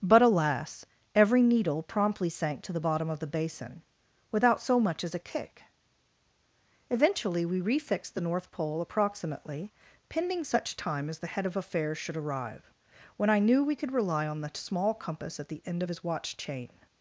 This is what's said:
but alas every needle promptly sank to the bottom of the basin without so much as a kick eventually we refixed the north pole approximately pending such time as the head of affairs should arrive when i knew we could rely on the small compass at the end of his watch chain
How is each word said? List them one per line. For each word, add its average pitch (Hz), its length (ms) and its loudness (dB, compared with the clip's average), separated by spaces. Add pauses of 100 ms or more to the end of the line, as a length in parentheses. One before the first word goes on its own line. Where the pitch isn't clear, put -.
but 214 200 8
alas 156 600 2 (280)
every 214 300 6
needle 190 400 2
promptly 208 460 -2
sank 151 340 -6
to 185 100 -8
the 165 60 -2
bottom 156 300 0
of 156 100 -4
the 156 80 -6
basin 156 560 -6 (480)
without 226 280 4
so 247 200 2
much 196 240 0
as 170 100 -4
a 175 60 -4
kick - 420 -10 (1300)
eventually 226 560 2
we 180 160 0
refixed 214 520 -2
the 180 80 -6
north 170 300 -4
pole 156 300 -2
approximately 170 920 -4 (340)
pending 349 380 -4
such - 320 -2
time 147 320 -4
as 160 100 -8
the 170 80 -6
head 190 180 -4
of 185 120 -2
affairs 156 400 -2
should - 180 -8
arrive 139 560 -6 (460)
when 208 120 2
i 214 100 6
knew 240 260 6
we 294 100 0
could 269 160 -4
rely 180 340 0
on 151 140 -4
the 151 140 -6
small 196 400 -2
compass 156 440 -8
at 147 120 -8
the 156 160 -8
end 170 180 -2
of 180 60 -2
his 170 160 -6
watch 165 340 -6
chain 127 320 -8 (320)